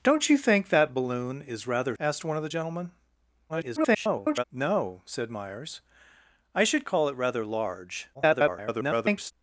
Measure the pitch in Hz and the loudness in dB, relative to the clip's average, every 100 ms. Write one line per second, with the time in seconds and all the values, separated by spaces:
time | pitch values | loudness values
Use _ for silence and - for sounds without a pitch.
0 | - 302 - 285 247 202 196 160 151 131 | 4 4 4 4 6 2 4 4 4 0
1 | 127 123 123 139 147 113 113 120 123 - | -2 -2 -4 -8 -8 -8 -2 0 0 -2
2 | 151 147 165 156 156 165 165 170 175 _ | -2 -2 -4 -4 -4 -6 -6 -6 -10 _
3 | _ _ _ _ _ 160 - 185 294 214 | _ _ _ _ _ -6 -4 0 2 2
4 | 220 131 98 294 123 127 143 202 101 92 | 2 0 -2 -2 -4 -4 0 0 -2 -8
5 | - - 117 110 98 101 156 - _ _ | -12 -6 -6 -6 -8 -10 -12 -16 _ _
6 | - _ _ _ _ 180 214 - - 180 | -20 _ _ _ _ 0 2 0 0 2
7 | 147 127 127 120 107 110 104 92 90 - | 2 2 0 0 -2 -2 -2 -4 -12 -14
8 | - - 156 156 147 90 - 113 135 117 | -14 0 2 4 2 2 -4 -2 0 2
9 | 113 - - _ | 2 0 -4 _